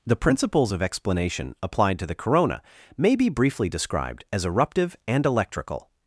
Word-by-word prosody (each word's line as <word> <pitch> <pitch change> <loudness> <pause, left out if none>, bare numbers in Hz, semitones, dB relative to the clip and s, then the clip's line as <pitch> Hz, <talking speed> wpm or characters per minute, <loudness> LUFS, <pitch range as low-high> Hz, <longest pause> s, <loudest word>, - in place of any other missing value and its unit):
The - - +2
principles 165 - +2
of 95 -1 -3
explanation 90 -1 -2
applied 95 -4 +1
to - - -5
the - - -6
corona - - +2 0.3
may 215 +7 +4
be 260 -2 +3
briefly 135 - +1
described 65 -7 -4
as 95 -2 -1
eruptive 175 - +1
and 135 +6 +2
electrical. 115 -9 -2
115 Hz, 160 wpm, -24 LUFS, -, 0.3 s, may